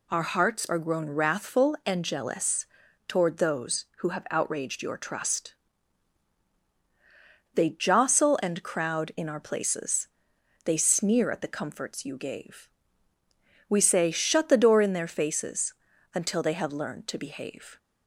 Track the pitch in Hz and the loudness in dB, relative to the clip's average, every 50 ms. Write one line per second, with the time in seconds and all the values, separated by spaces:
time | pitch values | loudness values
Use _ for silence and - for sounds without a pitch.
0 | _ _ 175 170 160 - - 190 175 220 226 - - - 170 170 156 160 160 160 | _ _ -2 -2 -2 -2 2 2 2 2 2 -4 -4 -2 -2 -2 0 -2 -2 -2
1 | 160 151 143 151 151 156 160 - - - - 254 262 294 302 - _ 202 190 180 | -2 -4 -2 0 2 2 0 -2 -6 -2 2 2 4 4 2 -2 _ -2 -2 -2
2 | 165 - 170 139 117 113 - - - - - - - _ _ _ - _ _ _ | -2 -4 -6 -4 -6 -6 -6 -4 -2 -2 -2 -2 -6 _ _ _ -20 _ _ _
3 | _ - - 185 175 165 160 - 180 160 147 127 120 - - - - _ _ - | _ -2 2 2 2 2 2 2 0 0 0 -2 -4 -4 -6 -6 -6 _ _ -4
4 | - 175 175 190 - - - 160 - - - 147 135 123 - - - 127 120 - | -4 -2 -2 -4 -8 -2 -2 -2 0 0 -4 -6 -6 -8 -8 -8 -6 -8 -6 -8
5 | - - - - - - - - _ - _ _ _ _ _ _ _ _ _ _ | -8 -10 -8 -6 -2 -2 -4 -4 _ -12 _ _ _ _ _ _ _ _ _ _
6 | _ _ _ _ _ _ _ _ _ _ _ _ _ _ _ _ _ _ _ _ | _ _ _ _ _ _ _ _ _ _ _ _ _ _ _ _ _ _ _ _
7 | _ _ _ - - - - _ _ _ _ - 170 156 - - - 190 180 220 | _ _ _ -20 -20 -20 -20 _ _ _ _ 2 2 2 0 -2 2 4 6 6
8 | 262 269 - - 302 294 294 - - 180 170 180 - - - 180 160 160 160 160 | 6 4 4 4 6 4 4 2 0 -4 -4 -6 -8 -8 -4 -4 -2 -2 -2 -4
9 | 156 151 - - 165 156 151 151 - - - - - - - - - - - - | -4 -4 -6 -6 -6 -6 -6 -8 -8 -6 -6 -4 -2 -2 -4 -4 -4 -4 -4 -4
10 | - _ _ _ _ _ _ _ _ _ _ _ _ - 165 156 - - - - | -4 _ _ _ _ _ _ _ _ _ _ _ _ -2 0 2 4 2 2 4
11 | - 196 220 247 208 147 - - - - - - - 151 - - 139 - - - | 4 4 4 4 2 0 -2 -6 -8 -10 -8 -8 -8 -8 -8 -10 -12 -10 -10 -10
12 | - 143 135 131 - 139 113 101 - - - - - _ _ _ _ _ _ _ | -10 -10 -10 -8 -8 -8 -8 -8 -12 -16 -20 -20 -20 _ _ _ _ _ _ _
13 | _ _ _ _ _ _ _ _ _ _ _ _ _ _ 208 208 196 - - 185 | _ _ _ _ _ _ _ _ _ _ _ _ _ _ 2 4 4 6 6 4
14 | 170 170 156 - - - - 320 311 311 294 220 233 226 220 214 208 196 185 175 | 4 2 0 -2 0 2 2 2 6 6 6 8 8 8 8 8 6 4 2 -2
15 | 165 170 - - 151 151 - - - - - - - - - _ _ _ _ _ | -4 -4 -2 -2 -2 0 -2 -4 -4 -4 -4 -4 -4 -4 -6 _ _ _ _ _
16 | _ _ - 185 170 - - 170 156 156 156 175 170 143 143 147 151 - 123 - | _ _ -8 -6 -4 -2 -2 0 0 0 -2 -2 -4 -4 -4 -6 -6 -6 -8 -10
17 | - - - - - 151 - - - - - - - - - _ _ _ _ _ | -10 -10 -8 -8 -10 -12 -12 -12 -12 -12 -14 -16 -20 -20 -20 _ _ _ _ _
18 | _ | _